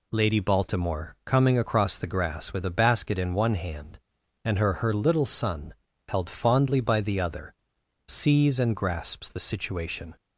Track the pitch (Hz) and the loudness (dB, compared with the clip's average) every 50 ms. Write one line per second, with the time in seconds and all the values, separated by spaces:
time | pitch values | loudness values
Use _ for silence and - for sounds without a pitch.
0 | _ _ - 110 107 107 110 107 95 - 98 95 98 - - 90 90 85 80 78 | _ _ 0 2 2 2 2 2 2 2 2 2 2 0 -2 -2 0 -2 -2 -4
1 | 82 - - _ _ - - 131 131 131 127 123 113 - - 113 101 98 - - | -8 -10 -14 _ _ 0 2 4 4 4 4 2 0 2 2 2 2 2 0 -4
2 | - 85 - 92 90 80 76 80 - - - 95 87 92 85 - 110 120 120 - | -6 -4 -2 -2 -2 -2 -2 -6 -8 -6 -6 -4 -4 -2 2 4 4 4 4 2
3 | - - 104 92 90 90 90 95 110 117 110 87 82 87 78 76 71 71 - - | 0 -2 -2 -2 -2 0 0 0 2 0 0 -2 -4 -6 -8 -10 -12 -14 -18 -20
4 | _ _ _ _ _ _ _ _ _ 113 113 90 107 101 92 - - 113 104 104 | _ _ _ _ _ _ _ _ _ 0 2 2 2 2 2 0 0 0 0 2
5 | 110 156 165 160 143 - - - - 104 82 76 73 78 - _ _ _ _ _ | 2 2 2 2 0 0 0 -2 -2 -2 -4 -4 -8 -12 -16 _ _ _ _ _
6 | _ - - 98 90 - - - - 120 123 135 143 131 139 135 117 120 113 110 | _ -2 -2 -2 -2 -2 -8 0 2 4 4 4 4 2 2 0 2 2 0 0
7 | 101 107 101 95 90 85 80 73 73 - _ _ _ _ _ _ _ _ _ _ | 0 0 -2 0 -2 -2 -4 -8 -14 -14 _ _ _ _ _ _ _ _ _ _
8 | _ - - - - 147 147 147 147 147 131 123 123 117 107 - 101 92 85 82 | _ -6 -4 0 2 4 4 6 4 4 2 2 0 0 0 0 -2 -2 -2 -4
9 | - - - - - - - - - - - 104 - - 95 87 85 85 - - | -6 -8 -8 -8 -10 -10 -6 -4 -2 -2 -2 -4 -4 -6 -4 -6 -4 -6 -8 -10
10 | 87 80 80 _ _ _ _ | -10 -14 -14 _ _ _ _